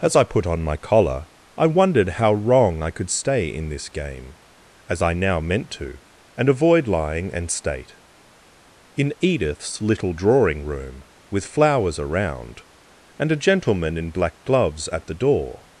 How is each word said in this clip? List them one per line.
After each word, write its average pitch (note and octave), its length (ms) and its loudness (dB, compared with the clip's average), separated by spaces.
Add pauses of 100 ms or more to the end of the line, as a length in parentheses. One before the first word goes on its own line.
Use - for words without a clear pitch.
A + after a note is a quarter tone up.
As D#3+ 140 0
I C#3 80 8
put F#2+ 240 0
on E2 160 0
my D2+ 140 -2
collar D#2 500 2 (280)
I D#3+ 120 2
wondered D#3+ 420 4
how G#2+ 240 2
wrong G#2 480 4
I D#2+ 80 -2
could F#2 200 -8
stay A2 440 -2
in D#2 160 -6
this D2 180 -8
game, C2+ 480 -10 (540)
as F2 120 -2
I E2+ 120 2
now F2+ 260 0
meant F2 320 -2
to, C2 280 -12 (360)
and C3 140 0
avoid D#3 380 2
lying E2 440 -2
and F2 200 -6
state - 460 -8 (960)
in C#3 260 0
Edith's A2+ 600 -2
little G#2+ 320 0
drawing F2+ 520 2
room, C2+ 400 -10 (240)
with G2+ 160 -4
flowers C3+ 520 2
around C#2+ 680 -4 (540)
and D3+ 140 -2
a D#3+ 40 2
gentleman G#2+ 640 0
in E2 140 -6
black F2 320 -2
gloves F2+ 460 0
at - 180 -8
the - 60 -8
door. F2 540 -2 (140)